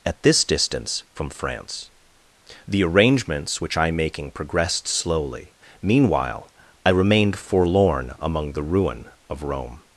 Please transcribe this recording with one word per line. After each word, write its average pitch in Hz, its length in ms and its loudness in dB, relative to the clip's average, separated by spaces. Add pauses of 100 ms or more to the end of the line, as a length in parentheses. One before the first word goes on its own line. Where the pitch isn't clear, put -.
At - 200 -4
this 156 200 4
distance - 600 -4 (100)
from 73 160 -6
France, - 600 -10 (760)
the 98 160 2
arrangements 90 800 2
which 82 180 -4
I 82 120 2
making 78 420 -4
progressed - 560 -4
slowly; 80 600 -4 (320)
meanwhile 85 720 0 (340)
I 92 40 6
remained 101 460 4
forlorn 87 840 2
among 78 340 -4
the 73 80 -4
ruin 76 440 -2 (240)
of 69 120 -8
Rome. 67 380 -8 (160)